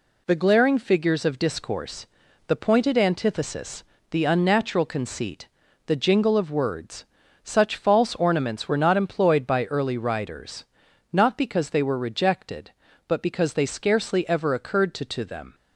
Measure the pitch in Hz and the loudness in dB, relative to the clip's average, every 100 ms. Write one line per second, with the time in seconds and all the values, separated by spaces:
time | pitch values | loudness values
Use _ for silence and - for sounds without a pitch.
0 | _ _ - 170 185 214 262 269 - 185 | _ _ -2 0 4 4 4 2 2 0
1 | 165 160 160 131 165 - - 95 73 - | 2 0 -2 -2 -4 -4 -6 -6 -6 -14
2 | - _ _ _ - 160 - 226 262 247 | -18 _ _ _ -4 -2 2 2 4 2
3 | 196 175 214 - 147 - - - _ _ | 2 2 -2 -2 -6 -8 -12 -16 _ _
4 | _ 165 147 170 180 214 220 185 156 147 | _ -2 2 2 4 2 2 -2 -2 -4
5 | 123 - 110 76 - _ _ _ - 147 | -6 -6 -8 -8 -20 _ _ _ -4 -2
6 | 180 202 214 214 165 151 123 82 - - | 2 2 2 0 0 -2 -2 -4 -12 -20
7 | - _ _ _ - 214 208 - - 208 | -20 _ _ _ -2 0 2 0 2 4
8 | 240 - 175 165 127 110 - 143 160 196 | 2 0 0 2 -2 -6 -2 0 2 2
9 | 196 - 185 151 127 131 113 143 135 123 | 0 2 4 4 2 -2 0 -2 -2 -2
10 | 117 110 98 73 71 - - _ _ _ | -2 -2 -4 -10 -14 -18 -20 _ _ _
11 | _ 175 240 - 277 185 151 156 139 131 | _ 2 2 2 -2 -2 0 0 0 -2
12 | 120 113 185 180 - 82 - _ _ _ | -4 0 0 0 -8 -14 -14 _ _ _
13 | _ 165 175 - 160 - 139 - 208 214 | _ -2 -2 -2 -2 0 -2 -2 0 0
14 | - 185 175 170 156 127 - 196 190 - | 0 -4 0 -2 0 -4 -2 0 0 -2
15 | 139 - 104 82 65 _ _ | -8 -8 -8 -10 -14 _ _